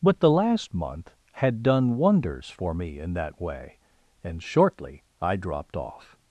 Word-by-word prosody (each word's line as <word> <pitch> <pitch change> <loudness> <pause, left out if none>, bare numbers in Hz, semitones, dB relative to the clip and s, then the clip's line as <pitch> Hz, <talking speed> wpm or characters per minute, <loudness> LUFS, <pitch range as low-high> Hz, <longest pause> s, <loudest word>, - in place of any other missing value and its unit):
But 195 +2 +5
the 160 -3 +7
last 215 +7 +2
month 80 -3 -7 0.2
had 125 -4 0
done 130 -1 +4
wonders 165 - +2
for 90 -2 -5
me 85 -3 -7
in 80 +4 -7
that 85 - -6
way; - - -9 0.5
and 80 -1 -9
shortly - - +1 0.2
I 90 +3 +1
dropped 75 -6 -7
off. - - -11
95 Hz, 160 wpm, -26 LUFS, -, 0.5 s, the